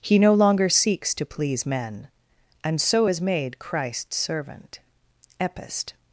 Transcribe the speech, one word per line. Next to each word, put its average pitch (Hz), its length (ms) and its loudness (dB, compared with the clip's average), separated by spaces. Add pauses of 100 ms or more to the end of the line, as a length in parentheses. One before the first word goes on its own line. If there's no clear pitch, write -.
He 208 160 4
no 208 160 8
longer 202 340 4
seeks - 460 0
to - 140 -6
please 139 360 -4
men, 120 440 -6 (560)
and 156 180 0
so 226 260 2
is 175 140 0
made 160 400 -2
Christ's - 560 -6
servant" - 640 -8 (640)
(Epist. - 520 -8 (200)